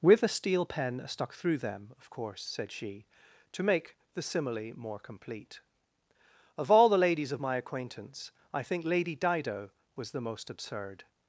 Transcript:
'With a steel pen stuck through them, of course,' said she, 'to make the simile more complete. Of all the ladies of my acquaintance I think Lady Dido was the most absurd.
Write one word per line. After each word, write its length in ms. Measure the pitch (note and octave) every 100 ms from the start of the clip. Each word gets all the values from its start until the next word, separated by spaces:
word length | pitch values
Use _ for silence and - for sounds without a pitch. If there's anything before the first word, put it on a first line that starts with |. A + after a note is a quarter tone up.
'With 200 | D#3+ A3
a 40 | A3
steel 380 | - G3 F3+
pen 380 | E3+ - C3 B2+
stuck 260 | B2+ - B2+
through 280 | - F3 D3+
them, 340 | A#2 G2 G#2 C3
of 100 | -
course,' 340 | - A2 G2+
said 280 | - - G#2
she, 340 | - A2 G2+ - _ - - _
'to 120 | -
make 320 | G3 F3 - _ _
the 80 | -
simile 500 | - F3 C3+ A2+ A2
more 220 | B2+ A#2 G#2
complete. 640 | - G#2 - A2 F2 - _ _ _ _ _ _ _ _ _ -
Of 140 | C#3
all 180 | G#3+ A#3
the 80 | G3
ladies 340 | F3+ D#3+ C#3
of 100 | C3
my 180 | C3 B2+
acquaintance 720 | - C3+ B2 - A2 C#3 - _ _
I 80 | C#3+
think 240 | - F3+ D#3+
Lady 280 | F3 E3+
Dido 580 | D3+ F3+ E3+ C3+ G2+ G2+ _ _ -
was 160 | A2+
the 100 | C3+
most 280 | A#2 A2 -
absurd. 540 | A2+ - A2 G2 G2 - _